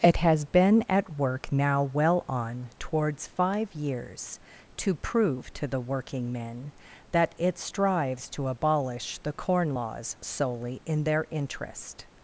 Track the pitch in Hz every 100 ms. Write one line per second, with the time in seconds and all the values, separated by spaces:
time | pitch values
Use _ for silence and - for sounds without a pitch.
0 | 170 - 170 156 147 180 190 220 - 190
1 | - 143 135 127 - 139 143 139 139 139
2 | 156 175 - 131 117 123 123 - - 156
3 | 151 143 - - 180 208 220 151 147 123
4 | 120 104 - - - - - - 202 175
5 | - 233 202 131 - - 135 131 123 135
6 | - 131 120 123 117 120 143 - - -
7 | - 170 170 - 180 180 - - 196 185
8 | 139 123 - - 135 123 156 156 131 123
9 | - - 151 - - 180 165 135 113 117
10 | 117 - - - 135 120 120 127 - 151
11 | 151 151 - 156 139 - - - - -
12 | - -